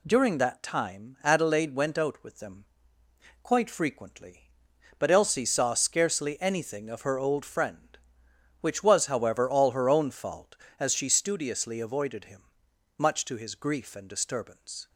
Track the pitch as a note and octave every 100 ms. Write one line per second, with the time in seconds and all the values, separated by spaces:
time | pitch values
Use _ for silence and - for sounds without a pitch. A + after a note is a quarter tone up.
0 | D3+ A#3 C4 D#3 B2 - - D3+ G#2+ F#2+
1 | A2+ C3 D3 D#3 D#3+ D#3 D#3+ C3 D3+ D#3+
2 | D3+ - A2+ - G#2+ F#2+ G#2 _ _ _
3 | _ _ - _ - B3 A3 - D#3 -
4 | G#2 - F#2 F2+ _ _ _ _ - _
5 | C#3+ F#3 G3+ - A#2+ - B2 A#2+ - E3
6 | E3 - D3 D3 F#3 F#3+ - G#2 G#2+ A2+
7 | C#3 C3 C3+ C#3+ - - C3 E2+ - -
8 | _ _ _ _ _ _ D#3+ - G3+ F#3
9 | - C3 A2+ A2+ B2+ C#3 C3+ B2+ B2+ D3+
10 | C#3+ - G2+ D#2 - - - _ C3+ -
11 | C3+ - G3+ G3+ C#3 G#2 - A2+ A2 C#3
12 | C#3+ C3 - G2 _ _ _ _ _ -
13 | D#3 - - A#2+ A2 - C#3+ D3 G#2 G2+
14 | G2 G2+ - B2 G2 - - - -